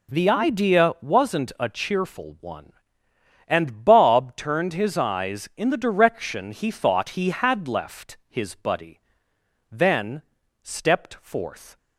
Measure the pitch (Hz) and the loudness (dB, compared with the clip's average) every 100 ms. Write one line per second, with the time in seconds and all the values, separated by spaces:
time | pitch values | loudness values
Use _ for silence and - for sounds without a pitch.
0 | _ 143 180 277 339 202 202 180 170 - | _ 0 2 2 0 0 2 4 4 0
1 | 131 214 285 156 123 - 120 - - 196 | 0 2 2 -2 -4 -4 -6 -6 -4 -4
2 | 190 - 76 78 85 76 73 _ _ _ | -4 -10 -16 -14 -14 -14 -16 _ _ _
3 | _ _ _ _ _ 165 156 110 117 226 | _ _ _ _ _ 0 0 0 6 8
4 | 143 120 127 - 147 151 175 165 208 175 | 8 4 2 -12 -6 -4 -4 -4 -4 -2
5 | 120 92 95 101 - - 233 269 240 196 | -2 -2 -4 -6 -12 -6 -4 -2 -4 2
6 | 226 226 - 104 95 107 220 - 120 92 | 2 2 -10 -8 -10 -8 -8 0 0 2
7 | - - 185 - 254 247 143 104 82 - | -2 -4 -4 -2 -2 -2 -4 -6 -6 -18
8 | - - _ 123 101 - - 87 82 _ | -20 -20 _ -8 -8 -6 -4 -4 -8 _
9 | _ _ _ _ _ _ _ 110 180 143 | _ _ _ _ _ _ _ 0 2 2
10 | 104 147 _ _ _ _ - - - 175 | -4 -10 _ _ _ _ -16 -4 0 0
11 | - - _ 131 82 - - _ _ | -2 -20 _ -8 -8 -12 -20 _ _